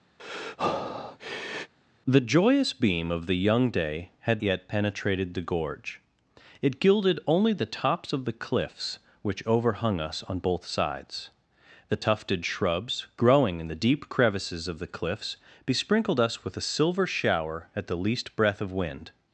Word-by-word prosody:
The 135 +2 +7
joyous 235 - +5
beam 85 -6 +1
of 85 -1 -3
the 95 0 +1
young 110 +6 +4
day 85 -1 -3
had 115 -2 0
yet 95 -2 0
penetrated 100 -3 -1
the 95 - -4
gorge; 85 -1 -5 0.6
it 135 -1 +1
gilded 195 -4 +5
only 190 +9 +5
the 205 - -2
tops 170 - -1
of 135 -3 -2
the 115 - -3
cliffs 115 - -3 0.2
which 100 -1 -5
overhung 115 -4 +2
us 80 0 -5
on 95 -2 -5
both 90 -1 -1
sides. - - -4 0.6
The - - -1
tufted 110 -5 0
shrubs, 105 +11 -1
growing 120 -7 +5
in 80 - -8
the 80 0 -8
deep 140 +6 +2
crevices 100 -8 +1
of 85 -3 -6
the - - -7
cliffs, - - -5 0.3
besprinkled 205 - +2
us 115 0 0
with - - -7
a - - -2
silver 180 +5 +2
shower 80 - 0
at - - -6
the 90 - -2
least 110 +7 -2
breath 105 -1 +3
of 100 -3 -4
wind. 90 -7 -5
105 Hz, 150 wpm, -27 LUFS, 90-130 Hz, 0.6 s, The